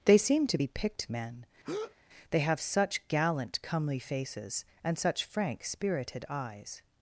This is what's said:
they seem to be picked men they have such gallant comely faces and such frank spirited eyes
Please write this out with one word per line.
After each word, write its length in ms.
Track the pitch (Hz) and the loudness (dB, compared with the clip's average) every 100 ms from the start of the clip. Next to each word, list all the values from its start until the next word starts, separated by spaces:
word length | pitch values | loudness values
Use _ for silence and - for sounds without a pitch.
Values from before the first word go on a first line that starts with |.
they 120 | - 208 | 10 8
seem 300 | - 294 285 | 8 4 4
to 100 | |
be 140 | 143 139 | 2 0
picked 420 | - 214 - - | -2 -4 -4 -6
men 340 | 120 117 120 120 _ - 190 220 _ _ - - | -6 -6 -10 -18 _ -6 -6 -6 _ _ -20 -2
they 120 | 160 | 0
have 200 | 147 156 | 2 0
such 480 | - 196 196 - _ | 0 0 0 -2 _
gallant 540 | 151 165 151 120 - | 2 2 0 -2 -6
comely 360 | - 165 151 131 | -2 0 0 -2
faces 680 | - 135 135 - 101 - - _ | -4 -4 -4 -8 -8 -10 -10 _
and 160 | 165 165 | -4 0
such 240 | 180 - | 0 0
frank 400 | - - 185 110 | -4 -2 -2 -4
spirited 640 | - - 196 160 120 123 - | -8 -4 -2 -2 -4 -8 -6
eyes 540 | 143 123 104 110 - _ _ | -6 -6 -10 -14 -16 _ _